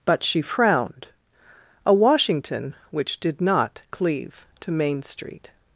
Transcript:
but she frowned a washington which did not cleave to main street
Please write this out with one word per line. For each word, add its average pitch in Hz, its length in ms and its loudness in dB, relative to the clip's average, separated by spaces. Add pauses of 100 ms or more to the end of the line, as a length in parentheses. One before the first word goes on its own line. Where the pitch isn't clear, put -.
but - 180 2
she - 180 0
frowned 170 680 0 (760)
a 202 80 6
washington 175 800 2 (160)
which - 280 -4
did 160 220 -4
not 180 500 0
cleave 151 540 -4 (160)
to - 100 -8
main 147 320 -2
street - 460 -14 (260)